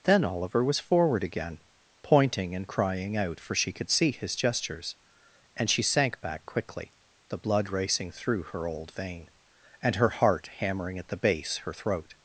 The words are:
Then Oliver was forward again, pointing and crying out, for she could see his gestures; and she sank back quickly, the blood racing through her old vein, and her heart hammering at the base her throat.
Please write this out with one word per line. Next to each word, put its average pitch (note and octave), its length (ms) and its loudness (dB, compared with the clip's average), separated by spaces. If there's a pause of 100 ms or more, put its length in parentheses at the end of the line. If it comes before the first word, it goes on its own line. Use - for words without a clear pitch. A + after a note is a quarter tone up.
Then F#3 220 6
Oliver F#2 380 0
was C#3 160 2
forward D#3+ 440 4
again, E2 380 -6 (400)
pointing A#2+ 540 4
and F#2+ 120 -6
crying F#2+ 480 -2
out, F#2 240 -2
for - 160 -6
she - 160 -2
could - 180 -6
see D#3+ 220 2
his - 240 -8
gestures; - 600 -4 (600)
and A2 140 0
she - 120 2
sank C#3 400 0
back D#2+ 240 -8
quickly, - 460 -8 (380)
the - 80 -6
blood G#2 320 0
racing F#2+ 420 -4
through G2+ 340 -2
her E2+ 220 -6
old D#2+ 240 -6
vein, F2 400 -10 (520)
and A#2 140 2
her A2+ 120 6
heart G2+ 380 4 (120)
hammering F#2 400 -4
at - 100 -12
the G2 80 -4
base F2+ 420 0
her - 140 -8
throat. F2+ 440 -4 (100)